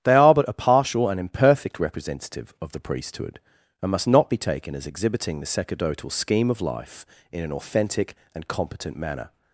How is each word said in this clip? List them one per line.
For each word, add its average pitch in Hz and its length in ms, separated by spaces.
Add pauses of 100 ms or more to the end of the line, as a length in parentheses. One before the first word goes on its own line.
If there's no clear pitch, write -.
They 127 100
are 143 200
but - 160
a 107 40
partial 123 560
and 95 100
imperfect 131 600
representative 76 800
of 76 100
the - 80
priesthood, - 600 (420)
and 95 100
must 95 160
not 131 220
be 117 80
taken 71 380
as 69 120
exhibiting 92 560
the 76 60
sacerdotal - 640
scheme 117 420
of 110 100
life 60 440 (260)
in 85 120
an 78 80
authentic 104 640 (200)
and 78 120
competent - 500
manner. 73 360 (220)